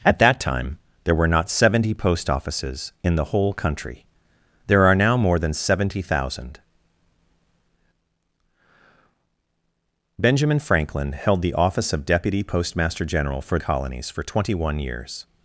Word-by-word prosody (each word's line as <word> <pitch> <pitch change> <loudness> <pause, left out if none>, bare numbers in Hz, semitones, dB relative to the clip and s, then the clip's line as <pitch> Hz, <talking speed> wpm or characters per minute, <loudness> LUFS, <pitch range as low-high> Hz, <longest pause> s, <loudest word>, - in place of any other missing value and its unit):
At - - +5
that - - +7
time 65 +3 -4 0.3
there 85 - +2
were 85 0 +3
not 80 +3 +2
seventy 115 -1 +4
post 85 -5 -1
offices 65 -1 -4
in 85 -2 +1
the 75 -3 0
whole 100 +2 0
country. 75 -3 -6 0.6
There 100 -1 +6
are 95 +1 +7
now 105 +6 +4
more 90 -7 +3
than 80 -2 -2
seventy 95 +5 0
thousand. 65 -7 -4 3.6
Benjamin 145 +5 +3
Franklin 75 - -1
held 95 +5 0
the 85 -1 -2
office 95 +6 0
of 75 - -3
deputy 100 +3 0
postmaster 85 -2 -2
general 70 -4 -3
for - - -2
colonies 65 -2 -4
for - - -7
twenty 110 0 -2
one 80 -3 -3
years. 60 -3 -9
85 Hz, 135 wpm, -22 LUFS, 75-100 Hz, 3.6 s, that